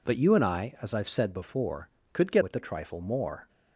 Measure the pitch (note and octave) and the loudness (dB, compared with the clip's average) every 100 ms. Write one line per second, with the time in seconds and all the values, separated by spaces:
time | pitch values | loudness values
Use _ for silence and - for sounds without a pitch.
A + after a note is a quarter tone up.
0 | - A#2+ E3 G#3+ G#2 F2 A#2 - - A2 | -2 2 4 6 4 0 -4 -6 -4 -2
1 | G2+ - G#2+ F#2 - C3 G#2+ D2 - _ | 0 0 0 -4 -6 -4 -4 -6 -12 _
2 | _ - F#3 G#3+ F#2+ A#2+ - D#2+ D2+ E2+ | _ 0 4 4 2 -4 -6 -8 -8 -8
3 | F#2 B2+ E2+ D2 - _ _ | -4 -4 -4 -6 -14 _ _